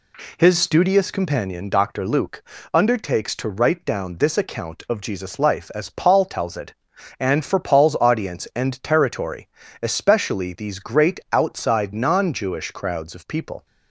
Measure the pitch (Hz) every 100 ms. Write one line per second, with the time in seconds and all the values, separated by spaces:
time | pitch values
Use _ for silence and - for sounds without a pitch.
0 | _ - - - 175 170 - 156 185 196
1 | 185 - 185 139 95 87 98 98 101 -
2 | 95 139 95 - _ - - 156 214 247
3 | - 120 - - 113 98 123 175 - 104
4 | 92 90 151 - 196 - 82 82 - 110
5 | 110 95 95 - 147 85 - 107 101 -
6 | - 196 185 - 87 - 73 _ _ -
7 | - - 131 147 - 190 - 139 151 139
8 | 120 113 95 87 - 117 131 131 - 156
9 | 131 - 82 62 - _ - - 113 -
10 | - 214 - 101 90 90 104 95 - 123
11 | 156 185 _ 120 156 - 131 113 101 110
12 | 127 185 190 131 98 85 - - 95 85
13 | 80 90 - 156 - - _ _ _